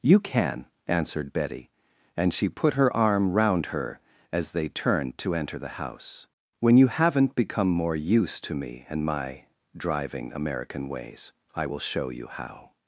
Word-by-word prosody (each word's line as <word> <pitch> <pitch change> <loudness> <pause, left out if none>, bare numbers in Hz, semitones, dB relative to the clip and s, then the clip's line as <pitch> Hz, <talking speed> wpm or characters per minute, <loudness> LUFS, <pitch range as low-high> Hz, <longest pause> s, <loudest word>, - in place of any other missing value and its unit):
"You 180 +10 +9
can," 200 - -1 0.2
answered 70 -2 -1
Betty, 60 - -4 0.5
and - - +2
she - - +1
put 155 -2 +1
her 135 -2 +4
arm 100 -4 +3
round 105 -6 +3
her - - -5 0.3
as 85 -1 -2
they 80 -2 -2
turned 65 -3 -1
to 85 - -1
enter 80 -3 -4
the - - -8
house. - - -10 0.3
"When 120 +1 +8
you 130 0 +10
haven't 135 -1 +3
become 105 -4 +1
more 85 -2 +1
used 90 +10 +1
to - - -5
me 65 -2 -8
and 75 0 -3
my 70 -4 -4 0.3
driving 75 -4 -4
American 70 -2 -5
ways 65 -3 -9 0.2
I 80 -2 -2
will 70 0 -5
show 65 - -2
you - - -9
how." - - -12
80 Hz, 170 wpm, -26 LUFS, 70-115 Hz, 0.5 s, you